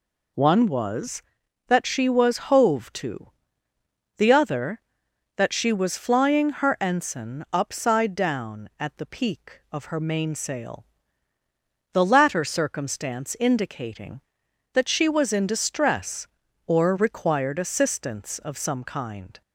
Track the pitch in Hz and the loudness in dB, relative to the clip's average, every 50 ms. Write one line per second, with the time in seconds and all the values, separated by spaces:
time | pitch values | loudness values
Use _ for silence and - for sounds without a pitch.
0 | _ _ _ _ _ _ _ - 135 151 175 226 247 196 139 123 110 98 107 131 | _ _ _ _ _ _ _ 2 4 6 6 6 4 2 0 -2 -2 -2 -4 -6
1 | 214 254 - - _ _ _ _ _ _ _ _ _ _ 247 247 - - - - | -8 -8 -12 -14 _ _ _ _ _ _ _ _ _ _ 2 2 2 0 -2 0
2 | 262 254 247 247 240 240 233 - - - 277 269 254 185 147 123 110 - _ - | 0 2 4 4 4 2 0 -2 0 4 6 6 6 6 2 0 -6 -12 _ -10
3 | - 117 - - - - _ _ _ _ _ _ _ _ _ _ _ _ _ _ | -8 -8 -10 -10 -14 -20 _ _ _ _ _ _ _ _ _ _ _ _ _ _
4 | _ _ _ - 208 220 254 294 302 - 147 123 120 147 214 - _ _ _ _ | _ _ _ 2 6 6 6 6 4 2 -2 -4 -2 -6 -8 -10 _ _ _ _
5 | _ _ _ _ _ _ _ - 196 - - - - 233 226 185 185 180 - - | _ _ _ _ _ _ _ 0 0 0 0 0 0 0 2 2 0 -2 -2 -6
6 | - - 240 254 269 285 294 294 294 294 269 - - 277 254 _ 196 185 180 175 | 0 2 2 4 4 4 4 2 2 0 -2 0 0 0 0 _ -2 -2 -2 -2
7 | - - - 135 113 113 127 143 165 _ - 175 208 _ - - - 240 220 220 | -4 -6 -10 -8 -10 -8 -10 -10 -8 _ -2 -2 -2 _ -6 -2 0 2 2 2
8 | 226 214 180 196 190 170 143 131 117 110 107 107 107 - _ _ 151 147 _ - | 2 0 -2 -2 -2 0 0 -2 -6 -8 -10 -14 -14 -16 _ _ -8 -8 _ -10
9 | 143 _ - - 262 226 147 _ _ - - _ _ _ - 147 - - 170 160 | -12 _ -6 -4 -4 -4 -4 _ _ -20 -20 _ _ _ -10 -10 -8 -6 -6 -4
10 | 160 160 160 160 160 156 151 - - - 135 123 113 120 - - - _ _ _ | -4 -2 -2 -2 -2 -4 -4 -6 -6 -8 -8 -8 -8 -12 -14 -16 -18 _ _ _
11 | _ _ _ _ _ _ _ _ _ _ _ _ _ _ _ _ _ _ _ 185 | _ _ _ _ _ _ _ _ _ _ _ _ _ _ _ _ _ _ _ 2
12 | 180 185 247 269 302 285 - 175 147 - - 175 156 139 - 151 143 135 - - | 4 6 6 6 6 6 2 -2 -2 -2 -2 -2 -2 -2 -4 -6 -6 -6 -6 -6
13 | - 135 120 123 139 - - - 233 247 254 220 196 - - - 120 113 104 - | -6 -6 -6 -8 -8 -10 -6 0 2 2 2 2 0 -4 -6 -10 -10 -10 -8 -12
14 | 104 95 98 135 _ _ _ _ _ _ _ _ _ _ _ 262 254 - - - | -14 -14 -14 -16 _ _ _ _ _ _ _ _ _ _ _ 0 0 0 0 2
15 | 330 311 302 311 285 208 208 202 196 185 220 - - - - - 302 254 160 101 | 2 2 4 2 2 2 0 0 0 0 -2 -2 -4 -4 -2 0 2 2 2 0
16 | - - - - - _ _ _ _ _ _ _ _ - 165 165 165 180 190 185 | -4 -10 -12 -12 -14 _ _ _ _ _ _ _ _ 0 2 4 4 2 2 2
17 | 214 226 - - - 175 156 139 135 135 143 175 180 - - - 277 254 - - | 0 -2 -2 -2 -2 0 0 0 -2 -2 -4 -4 -6 -6 0 0 0 0 0 -6
18 | - 135 110 104 - - - - - - - - - - 143 127 120 - - 147 | -6 -8 -8 -8 -10 -10 -12 -10 -8 -10 -8 -6 -4 -4 -4 -6 -8 -8 -8 -8
19 | 123 110 104 101 92 92 - - _ _ | -6 -6 -10 -12 -14 -16 -20 -20 _ _